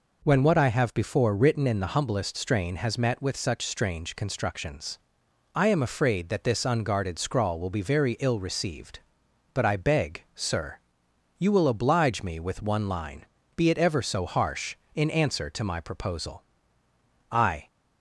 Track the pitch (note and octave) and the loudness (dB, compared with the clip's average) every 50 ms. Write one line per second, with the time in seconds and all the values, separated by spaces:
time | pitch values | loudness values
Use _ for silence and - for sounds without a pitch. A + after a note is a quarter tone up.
0 | _ _ _ _ - D3+ C#3 C3+ C3 D3+ E3+ E3+ C#3+ C3 G2 B2+ A#2+ A2+ _ A#2+ | _ _ _ _ 4 4 4 6 6 6 6 6 4 4 4 2 0 2 _ -2
1 | G#2 - - D#3 B2 A2 G2+ G2 B2+ D3+ D#3 D3+ C#3 B2+ A2+ G2+ F#2 F2+ - D3 | -4 0 2 2 4 4 4 4 4 4 4 4 0 0 0 0 -2 0 0 -2
2 | D3 A2+ G#2 G2 F#2 - - - - - C#3 G#2 F2 E2+ F#2 F2 A#2 A#2 G2 A2+ | 0 0 -2 -2 -2 -4 -6 -8 -2 0 0 0 0 -2 -4 -2 -4 -4 -2 0
3 | A#2+ A#2 B2+ - C3+ C3+ B2 - - C3 A#2+ - - - - - A#2+ G2 E2+ D#2+ | 0 0 0 0 -2 -4 -4 -2 -2 -4 -2 -2 -4 -8 -2 -2 -2 -2 -2 -4
4 | E2+ - - - A2 G2 - - - F2+ - - - E2 D2 - - - - _ | -8 -10 -8 -6 -6 -6 -4 -4 -6 -6 -6 -6 -10 -10 -10 -10 -12 -12 -14 _
5 | _ _ _ _ _ _ _ _ _ _ _ D3 F#3 A3 G#3+ E3 B2+ - - - | _ _ _ _ _ _ _ _ _ _ _ 0 2 2 4 2 0 -2 0 0
6 | D#3 B2+ G#2+ F2+ E2+ E2+ A2 G2+ _ B2+ A2+ - - C3 A#2+ A#2 G#2+ A2 G2+ G2 | 2 2 2 0 -2 -4 -6 -2 _ 0 0 0 0 0 0 0 0 0 0 0
7 | G2 F#2 E2+ - - - - C3+ A2 F2+ E2+ E2 F2 F#2 F#2 G#2+ F#2 F2+ C#3 D3+ | -2 -4 -4 -6 -8 -2 0 0 0 0 0 -2 -4 -4 -2 -4 -2 0 0 2
8 | C#3+ B2 A2+ - C#3 C3 A#2+ G#2 F#2 F2+ - - - G2+ D2+ C#2 - - - - | 2 0 0 0 0 0 0 0 -4 -6 -6 -4 -6 -6 -8 -10 -14 -18 -20 -20
9 | _ _ _ _ _ _ _ _ _ _ _ C3+ A#2 G#2 G#2 G2 F2 C#3+ D3+ C#3+ | _ _ _ _ _ _ _ _ _ _ _ 0 2 2 2 2 2 2 2 2
10 | F#2 D2+ D#2 - _ _ _ - - - - F2+ D2+ C#2 - _ _ _ _ _ | 0 -2 -6 -16 _ _ _ -8 -4 -2 -2 -2 -4 -6 -12 _ _ _ _ _
11 | _ _ _ _ _ _ _ _ E3+ G3+ G#3 G3 E3 C#3 A#2 G2 A#2+ C3 D#3+ F3 | _ _ _ _ _ _ _ _ 0 4 4 4 4 4 2 2 2 2 4 4
12 | D#3+ C3+ G2+ - - F2+ D#2+ D#2+ E2 F#2 F#2 - G2+ G#2 G#2 G#2+ G#2 G2 F#2 E2+ | 4 2 0 -2 -6 -6 -6 -4 -4 -6 -6 -4 -2 -2 0 0 0 -2 -2 -4
13 | D#2+ D2 - - - _ _ _ _ _ _ - E3 E3 E3 C#3+ E3 F3 D#3 C3+ | -6 -8 -12 -14 -18 _ _ _ _ _ _ 2 2 2 4 4 2 2 2 0
14 | G#2 - - G2 F2 - - C#3 G#2+ D#2+ C#2 - - - - _ _ _ _ E3 | -2 0 -2 -4 -4 -2 0 0 0 0 -2 -6 -8 -10 -12 _ _ _ _ -2
15 | D3+ D#3 - D#3+ D#3 B2+ - - D2+ D2 - - A2+ G2 E2+ E2+ - - F#2+ _ | 0 0 2 0 0 0 0 -4 -6 -8 -6 -4 -4 -2 -4 -4 -6 -8 -10 _
16 | - G#2 F2 E2 - - C#2 - _ _ _ _ _ _ _ _ _ _ _ _ | -4 -4 -4 -4 -6 -8 -12 -14 _ _ _ _ _ _ _ _ _ _ _ _
17 | _ _ _ _ _ _ A2+ A#2 A#2 F#2+ E2 D#2 - _ _ _ _ _ _ _ | _ _ _ _ _ _ 2 2 4 4 2 -2 -10 _ _ _ _ _ _ _